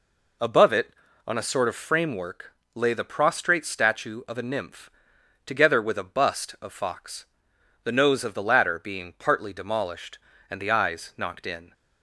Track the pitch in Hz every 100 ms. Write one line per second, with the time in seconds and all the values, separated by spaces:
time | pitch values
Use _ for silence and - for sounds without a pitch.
0 | _ _ _ _ 117 131 208 107 - _
1 | _ _ - 117 101 135 120 - - 160
2 | 165 104 87 - - _ _ 113 120 113
3 | - - 147 - - 170 - - 110 -
4 | 117 110 - 117 120 135 85 - - _
5 | _ _ _ _ - 131 151 131 110 101
6 | 92 135 135 - - - 101 - 95 -
7 | - - - _ _ _ _ _ - 123
8 | 143 131 117 98 101 127 90 85 104 95
9 | 87 _ - 143 104 92 95 110 92 85
10 | - - _ _ _ 95 101 110 92 85
11 | - - 92 87 98 85 87 _ _ _